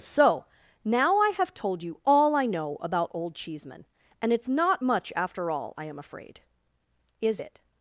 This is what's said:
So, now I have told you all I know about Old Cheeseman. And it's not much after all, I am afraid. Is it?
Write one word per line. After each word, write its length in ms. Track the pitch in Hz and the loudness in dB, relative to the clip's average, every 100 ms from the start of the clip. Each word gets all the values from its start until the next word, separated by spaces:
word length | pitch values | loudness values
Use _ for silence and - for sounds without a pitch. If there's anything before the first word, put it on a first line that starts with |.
So, 440 | - - 277 156 - _ _ _ | 0 6 6 4 -6 _ _ _
now 340 | 214 240 285 403 | -2 0 2 4
I 140 | 415 392 | 2 0
have 160 | 359 | -4
told 300 | - 202 180 | -2 -6 -4
you 160 | 170 165 | -8 -4
all 300 | - 285 302 | 4 6 6
I 100 | 294 | 2
know 320 | 254 175 151 147 | 0 -2 -4 -6
about 300 | 170 175 170 | -2 -2 -2
Old 220 | 175 170 | -4 -6
Cheeseman. 500 | 156 - 156 139 - - _ _ _ | -8 -10 -10 -10 -14 -20 _ _ _
And 100 | 233 | 0
it's 180 | 233 240 | 0 0
not 340 | 277 349 381 | 0 2 0
much 320 | 254 208 - | 0 0 -2
after 340 | - 180 - 170 | -4 -4 -4 -4
all, 240 | 151 113 - | -2 -4 -8
I 80 | |
am 140 | 156 147 | -10 -10
afraid. 420 | 147 - - - _ _ _ _ _ _ _ _ | -14 -16 -16 -20 _ _ _ _ _ _ _ _
Is 180 | 220 208 | -2 -2
it? 220 | - - _ _ | -6 -16 _ _